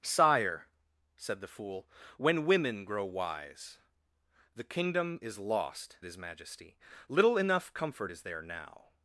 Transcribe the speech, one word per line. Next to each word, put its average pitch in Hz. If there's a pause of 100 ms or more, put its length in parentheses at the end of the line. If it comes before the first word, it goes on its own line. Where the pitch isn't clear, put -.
"Sire," 123 (480)
said 98
the 98
Fool, 98 (300)
"when 156
women 139
grow 101
wise" 80 (760)
"The 117
kingdom 175
is 107
lost," 98
his 87
Majesty. 85 (300)
"Little 214
enough 190
comfort 110
is 85
there 82
now." 82 (140)